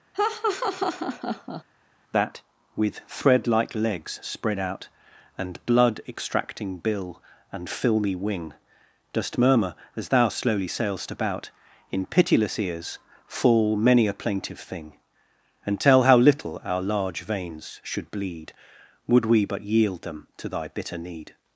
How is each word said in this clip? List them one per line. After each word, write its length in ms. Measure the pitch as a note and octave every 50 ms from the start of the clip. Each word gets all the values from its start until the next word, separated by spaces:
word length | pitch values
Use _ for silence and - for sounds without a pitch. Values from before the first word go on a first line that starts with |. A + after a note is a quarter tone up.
| _ _ _ - G4+ A4+ G#4+ - - G#4+ F4 - B4 A4 - - F4 F4+ - - D#4 C#4 B3 - - A3 A3+ - - - D#3+ D#3+ - _ _ _ _ _ _ _ _ _
that, 280 | - G#2 G#2 - - - _ _ _ _ _ _ _
with 260 | A2 G#2+ G#2+ - - - -
thread 380 | - - - C#3 B2+ B2 -
like 280 | A#2+ A2+ A2 A#2 - -
legs 440 | A2 A2 A2+ G2 E2+ - - - -
spread 360 | - - - - - A2 G#2 G2
out, 300 | F#2+ F#2 F#2+ - - - _ _ _ _ _ - _ _ _ -
And 240 | F#2+ F#2 F2+ - _
blood 340 | - A#2+ A#2+ B2 A#2+ G#2+ A2 - -
extracting 720 | A#2 - - - - A2 - - - - G#2+ F#2+ F#2 E2+
bill, 420 | - A2 G#2+ G2+ F#2 F2+ F2 - _ _ - _ _ _
and 160 | - F#2 F2+ F2
filmy 460 | - - - A#2+ A2 A2 G#2 G2+ F#2
wing, 400 | F2+ F#2+ G#2+ G2+ F2+ E2 D#2 D#2 _ _ _ _ _ _ _ _ _ _ _
Dost 260 | - A#2 G#2 - - -
murmur, 360 | A#2+ C3 C3+ A#2+ G2 F2+ F2+ - - - _
as 140 | A2 G2 -
thou 200 | C3+ B2+ A#2+ G#2
slowly 380 | - - - B2 G#2+ G2+ F#2+
sail'st 440 | F2 - - A#2+ G#2 G2 F2+ - -
about, 400 | G#2+ - A2 G#2 F#2 G2 - - _ _ _ _ _ _ _ _
In 140 | - G2 F#2+
pitiless 540 | _ - - F3 - - A#2+ G#2+ G2 - -
ears, 400 | G#2 F2+ E2+ E2 E2 - - - _ _ - _ _
fall 500 | _ - - - B2+ A#2 A2+ A2 G#2+ G#2+
many 300 | G#2 A2 B2 B2+ A#2+ A2+
a 60 | G#2
plaintive 480 | G2 - - A#2 G2+ G2 - - G2 -
thing, 340 | - - F#2+ E2+ D#2+ D#2 - _ _ _ _ _ _ _ _ _ _ _ _ _ _
And 140 | - G2+ G2
tell 240 | - C#3+ C3 C3
how 140 | A#2+ C3 B2+
little 440 | A#2+ B2 C#3+ C#3 C#3 - E2 D#2+ - -
our 160 | G2+ F#2 F#2
large 420 | F#2 G2+ G#2+ G2+ G2 F#2+ - -
veins 580 | - F#2 G#2+ G2 F2+ E2+ D#2+ D#2 - - - -
should 280 | _ - - G#2 E2+ _
bleed 420 | - G#2 G2 F#2+ E2+ E2 D#2 - - _ - - - - - _ _ _ _
Would 180 | - A#2+ B2 A2
we 200 | A2 A#2 A2 G2+
but 180 | F#2 G2+ F#2+
yield 400 | G2+ G2+ G#2+ A2+ A2 G2+ F#2 E2+
them 240 | - F2 D#2 D#2 D#2 _ _ -
to 100 | - G2+
thy 200 | F#2+ E2+ D#2 D#2
bitter 300 | _ - F#2+ - F2 E2+
need. 360 | E2+ F2+ E2+ D#2+ D#2 - _ _ _ _ _